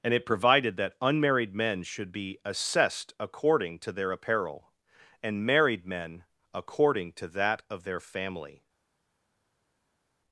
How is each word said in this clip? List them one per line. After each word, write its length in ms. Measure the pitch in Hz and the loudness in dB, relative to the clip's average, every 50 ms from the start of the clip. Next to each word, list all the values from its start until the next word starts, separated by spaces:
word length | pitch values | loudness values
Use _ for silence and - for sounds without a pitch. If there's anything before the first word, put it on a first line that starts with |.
| - | 2
And 100 | 120 120 | 2 2
it 120 | 120 120 | 2 2
provided 520 | - 117 95 104 120 131 143 127 113 95 | 2 0 4 6 6 6 6 4 0 -2
that 180 | 92 98 92 - _ | -2 -4 -4 -4 _
unmarried 520 | 127 131 147 156 147 143 135 123 117 101 95 | 0 2 2 4 4 4 4 2 0 -2 -2
men 300 | 104 110 113 101 92 85 | -2 0 0 -2 -4 -6
should 280 | - - - 104 92 | -8 -8 -8 -10 -8
be 280 | 87 104 98 95 92 - _ | -8 -8 -8 -8 -10 -8 _
assessed 680 | - 95 - - - - 175 139 95 - - - - - - | -6 -4 -4 -4 0 2 2 2 2 0 -6 -12 -14 -10 -10
according 600 | 110 - - - - 151 160 139 98 85 85 82 | -10 -10 -8 0 2 4 4 4 2 -2 -6 -8
to 120 | - 110 | -10 -8
their 200 | 92 98 95 95 | -6 -4 -4 -4
apparel, 600 | 95 - - - 113 110 92 80 73 - _ _ _ _ _ _ _ _ - - _ _ | -4 -4 -2 0 0 0 0 -4 -8 -12 _ _ _ _ _ _ _ _ -20 -20 _ _
and 240 | - 110 107 101 104 | -6 -4 -2 -2 2
married 400 | 120 135 151 156 135 113 95 87 | 4 4 4 4 4 2 -2 -6
men 380 | 92 92 87 85 82 82 85 87 _ _ _ _ _ - | -8 -6 -6 -6 -8 -12 -16 -20 _ _ _ _ _ -12
according 600 | 95 - - - - 151 147 135 104 87 85 82 | -12 -10 -8 2 4 4 4 4 0 -4 -6 -10
to 140 | - 98 | -10 -12
that 340 | 85 82 98 98 104 110 - _ _ | -8 -4 -2 0 0 0 -2 _ _
of 140 | 110 92 87 | -12 -10 -8
their 160 | 98 92 85 | -8 -8 -8
family. 640 | - - - 95 95 98 92 85 76 71 73 71 _ _ _ _ _ _ _ _ _ _ _ _ _ _ _ _ _ _ _ _ _ _ _ _ _ _ _ _ _ _ _ _ _ _ | -8 -8 -8 -6 -6 -6 -6 -8 -10 -12 -16 _ _ _ _ _ _ _ _ _ _ _ _ _ _ _ _ _ _ _ _ _ _ _ _ _ _ _ _ _ _ _ _ _ _ _